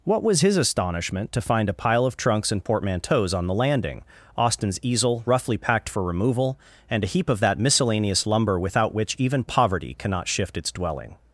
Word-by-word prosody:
What 210 +4 +1
was 205 -8 +4
his 195 +1 +5
astonishment 95 - -1
to 120 - -2
find 110 -3 0
a 100 - -1
pile 120 +2 +2
of 130 - -2
trunks 105 -3 +1
and 100 -4 -3
portmanteaus 95 -3 0
on 90 -1 -2
the 95 - -2
landing, 130 +2 -1 0.3
Austin's 110 -5 0
easel 120 -1 +1
roughly 125 -3 +1
packed 115 -3 0
for 105 - -3
removal, 125 +9 -1 0.3
and 110 -3 0
a - - +1
heap 185 +5 -2
of 125 -7 +1
that 100 - +2
miscellaneous 105 -6 +3
lumber 110 -3 +1
without 95 +4 0
which 110 0 -1
even 130 -1 0
poverty - - 0
cannot - - -4
shift - - -2
its - - -3
dwelling! - - -7
110 Hz, 190 wpm, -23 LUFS, 100-130 Hz, 0.3 s, his